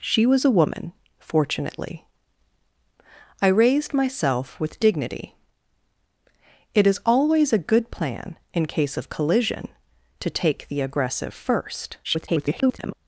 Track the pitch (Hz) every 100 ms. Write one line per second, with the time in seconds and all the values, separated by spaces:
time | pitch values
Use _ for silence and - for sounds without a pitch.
0 | - - 233 262 269 202 156 - 170 _
1 | _ _ - 156 139 - 143 - - 160
2 | _ _ _ _ _ _ _ _ _ _
3 | _ - - _ 190 190 240 277 - 269
4 | 165 - 143 123 135 - 156 - 220 165
5 | 123 - - _ _ _ _ _ _ _
6 | _ _ _ _ _ _ _ 214 196 196
7 | - 247 302 320 294 214 - 226 233 -
8 | 147 107 - 165 _ 175 160 - 143 -
9 | - - 151 208 233 - - _ _ _
10 | _ _ - - 165 147 - 143 135 139
11 | 127 - 131 - - 226 - - - -
12 | - 165 - 160 - - 262 - - -